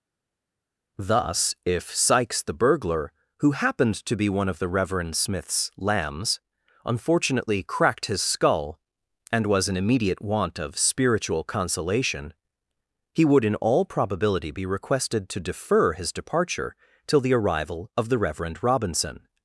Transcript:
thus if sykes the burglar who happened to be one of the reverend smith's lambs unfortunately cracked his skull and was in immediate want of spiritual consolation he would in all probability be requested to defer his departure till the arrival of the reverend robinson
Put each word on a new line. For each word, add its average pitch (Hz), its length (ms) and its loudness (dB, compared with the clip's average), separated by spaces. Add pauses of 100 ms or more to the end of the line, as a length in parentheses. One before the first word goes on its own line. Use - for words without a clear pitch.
(960)
thus 104 580 0 (100)
if 87 280 -2
sykes - 480 2
the - 120 -6
burglar 87 580 2 (260)
who 147 140 4
happened 139 440 0
to - 200 -4
be 101 140 2
one 98 180 0
of 90 120 -4
the 92 80 -2
reverend 90 480 -2
smith's - 600 -2
lambs 95 640 -2 (460)
unfortunately 120 760 0
cracked - 420 0
his 101 160 -2
skull 80 580 0 (520)
and 113 140 0
was 95 220 4
in 95 80 -2
immediate 101 460 2
want 101 360 -2
of 78 200 -8
spiritual 104 680 0
consolation 87 880 -2 (800)
he 165 140 4
would 139 180 6
in 107 120 2
all 139 280 0
probability 98 680 -2
be 95 140 -6
requested 98 640 -2
to 101 100 -6
defer 90 540 0
his 82 180 -6
departure 117 640 -4 (320)
till 147 120 4
the 127 140 4
arrival 85 640 0
of 113 120 -2
the 127 80 4
reverend 82 440 -2
robinson 107 680 -2 (180)